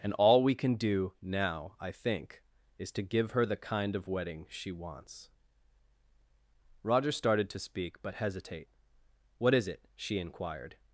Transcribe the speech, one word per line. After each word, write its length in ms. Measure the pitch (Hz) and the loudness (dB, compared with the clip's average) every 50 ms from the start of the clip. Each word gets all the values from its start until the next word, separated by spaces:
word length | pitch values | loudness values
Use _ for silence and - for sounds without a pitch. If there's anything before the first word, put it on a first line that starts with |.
| - | -4
"And 100 | 101 | -4
all 300 | 101 - 104 107 120 127 | 2 6 8 8 8 8
we 140 | 127 135 131 | 8 4 2
can 200 | - - 131 123 | 2 2 0 0
do 380 | 104 117 107 101 95 95 90 _ _ | 2 2 2 2 2 0 -2 _ _
now, 540 | - 92 95 98 98 90 82 78 73 85 - _ | -8 -4 0 0 0 0 -2 -4 -10 -12 -12 _
I 120 | 92 92 | -10 -10
think, 500 | - - - 120 107 80 - - - - _ _ _ _ _ _ _ | -10 -4 -2 -2 -2 -2 -4 -12 -18 -20 _ _ _ _ _ _ _
is 120 | - 98 - | -12 -12 -6
to 100 | _ - | _ -6
give 300 | 98 92 - 113 113 104 | -6 0 2 0 0 2
her 140 | - 123 120 | 2 0 2
the 100 | 101 104 | 2 0
kind 380 | - - - 113 104 101 101 98 | -6 -4 -4 -2 -2 0 0 -2
of 140 | 98 90 | -4 -4
wedding 380 | - 92 92 87 85 80 78 80 - | -4 -4 -4 -4 -6 -8 -10 -14 -14
she 220 | - - - 98 | -14 -10 -10 -10
wants." 580 | 90 85 85 85 73 67 - - - - - _ _ _ _ _ _ _ _ _ _ _ _ _ _ _ _ _ _ _ _ _ _ _ _ _ _ _ _ - - - | -8 -8 -10 -10 -12 -12 -16 -18 -20 -20 -20 _ _ _ _ _ _ _ _ _ _ _ _ _ _ _ _ _ _ _ _ _ _ _ _ _ _ _ _ -20 -20 -10
Roger 300 | - 107 120 127 139 147 | 0 2 2 2 2 0
started 380 | 143 - - 117 110 107 101 98 | -4 0 2 2 4 4 2 -2
to 100 | - 95 | -4 -10
speak 420 | - - _ - 90 85 - _ | -10 -8 _ -6 -6 -6 -8 _
but 140 | - 98 92 | -10 -10 -6
hesitate. 520 | - 110 104 92 95 - - 90 80 71 _ _ _ _ _ _ _ _ _ _ _ _ _ _ | -4 -4 -4 -4 -6 -10 -10 -12 -12 -14 _ _ _ _ _ _ _ _ _ _ _ _ _ _
"What 160 | _ 117 123 131 | _ 2 4 4
is 140 | 127 101 | 4 2
it?" 180 | 92 80 - _ _ _ | 0 -8 -10 _ _ _
she 220 | - - - 107 | -12 -6 -4 -4
inquired. 600 | 95 87 82 - - 92 85 78 76 62 - - _ _ _ | -4 -4 -6 -8 -8 -8 -6 -6 -8 -12 -14 -16 _ _ _